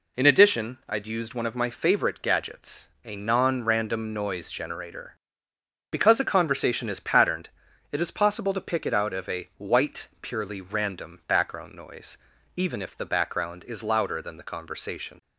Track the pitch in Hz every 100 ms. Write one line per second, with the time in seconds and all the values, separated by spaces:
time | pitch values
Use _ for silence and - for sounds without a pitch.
0 | _ - 143 139 202 - 110 127 - 107
1 | 104 113 113 120 117 120 120 - 165 196
2 | 117 - 110 90 - - - - - _
3 | 117 104 104 120 131 131 110 113 110 113
4 | 110 107 104 92 82 - 82 85 87 85
5 | 87 _ _ _ _ _ _ _ _ 147
6 | 208 226 254 190 160 135 131 - 113 101
7 | - 127 101 82 - _ _ _ _ 147
8 | - - 208 202 196 180 - 170 131 110
9 | 104 95 95 92 87 _ 101 120 143 -
10 | - _ - 117 101 101 92 104 104 90
11 | 85 87 - 92 87 85 85 85 80 78
12 | - - _ _ _ - 180 113 92 -
13 | 98 90 85 90 85 90 90 107 110 110
14 | 98 82 85 80 - 85 80 80 - 85
15 | - - _